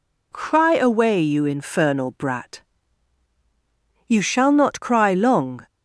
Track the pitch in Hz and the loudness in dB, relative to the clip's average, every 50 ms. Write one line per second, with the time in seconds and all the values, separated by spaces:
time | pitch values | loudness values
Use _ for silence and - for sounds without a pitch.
0 | _ _ _ _ _ _ - - - - - 311 320 330 330 - 254 247 226 214 | _ _ _ _ _ _ -16 -14 -8 0 2 2 4 4 2 2 2 0 2 2
1 | 226 226 214 185 156 151 147 147 147 143 143 143 139 - - 185 160 147 139 139 | 0 2 2 0 0 0 0 0 0 -2 -2 -4 -8 -6 -2 0 0 0 0 -2
2 | 131 127 110 _ - 135 127 120 - _ - - _ _ _ _ _ _ _ _ | -4 -6 -6 _ -6 -6 -6 -6 -10 _ -20 -20 _ _ _ _ _ _ _ _
3 | _ _ _ _ _ _ _ _ _ _ _ _ _ _ _ _ _ _ _ _ | _ _ _ _ _ _ _ _ _ _ _ _ _ _ _ _ _ _ _ _
4 | _ _ 233 214 175 - - 254 262 285 285 294 285 233 - - - - 240 226 | _ _ 0 0 0 0 0 0 2 2 4 2 2 0 -2 -8 -6 -2 0 2
5 | 214 202 190 180 208 254 254 185 135 131 127 120 - _ _ _ | 2 2 2 0 2 2 2 0 -2 -4 -10 -14 -18 _ _ _